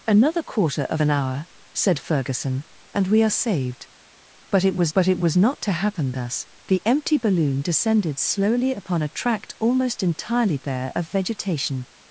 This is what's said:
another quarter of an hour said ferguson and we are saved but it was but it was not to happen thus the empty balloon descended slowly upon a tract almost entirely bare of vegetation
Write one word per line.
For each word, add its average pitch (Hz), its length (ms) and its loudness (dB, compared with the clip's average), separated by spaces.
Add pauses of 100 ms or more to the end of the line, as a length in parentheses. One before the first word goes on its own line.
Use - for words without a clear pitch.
another 262 360 4
quarter 156 400 -2
of 151 200 0
an 151 100 4
hour 139 380 -2 (240)
said 170 260 0
ferguson 135 640 -2 (300)
and 190 140 0
we 220 140 4
are 214 80 2
saved 135 580 -4 (640)
but 185 140 2
it 190 120 2
was 170 180 0
but 180 140 2
it 185 120 2
was 170 180 2
not 220 240 2
to 202 100 -2
happen 165 400 -2
thus 120 360 -6 (200)
the 190 180 2
empty 285 320 2
balloon 156 440 2
descended 180 580 0
slowly 240 540 0
upon 180 280 -2
a 147 60 0
tract - 520 -4
almost 247 440 0
entirely 185 540 0
bare 131 380 -4
of 170 120 -4
vegetation 175 800 -4 (220)